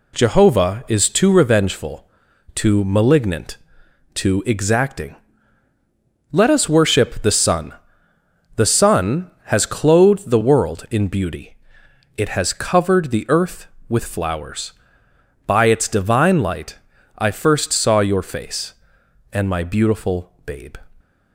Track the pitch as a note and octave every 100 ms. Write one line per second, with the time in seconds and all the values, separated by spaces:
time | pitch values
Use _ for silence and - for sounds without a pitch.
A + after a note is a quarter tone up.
0 | _ - A2+ - G3+ A2+ F2+ G#2 - G#2+
1 | - - F#3+ F#3+ B2 G#2+ G2 - D#2 D2
2 | _ _ _ _ - - A2 G#2 G2 G2+
3 | A#2 D#3 G#2+ D#2+ - - _ - _ _
4 | _ - G2 F#2+ A#2+ G#2 G2+ A2+ C3+ -
5 | D2 - _ _ _ _ _ _ _ _
6 | _ _ _ D3+ A#3+ D4+ - D#3 D#3 -
7 | A2+ - G#2+ - - E2 C#2 - _ _
8 | _ _ _ _ _ - G#2+ - G3+ F3
9 | F#2 D3+ F3+ _ - G#2+ - - D3+ E3+
10 | F#3+ G3 A#2 A#2 A2 C#3+ D#2+ D#2+ - A2
11 | G2 G2 F2+ D#2 - - _ - _ _
12 | _ - G#2 G#2 F2+ - - F3+ E3+ F#3
13 | D3+ A2 - D#3+ F3+ - - - - A#2
14 | - - D#2+ D#2+ C#2 - - _ _ _
15 | _ _ _ _ - G2+ A2+ A2 - G#2+
16 | F#2+ A#2 E3+ F3+ F2+ E2+ D#2 - _ _
17 | _ - G#2+ - D#3 D3 - - B2 G#2+
18 | G2+ F#2+ - - - - - _ _ _
19 | _ _ _ G#2 G2 F2+ E2+ G#2+ A2 G#2
20 | G2+ F2+ - _ - C#2 C2+ - - -
21 | _ _ _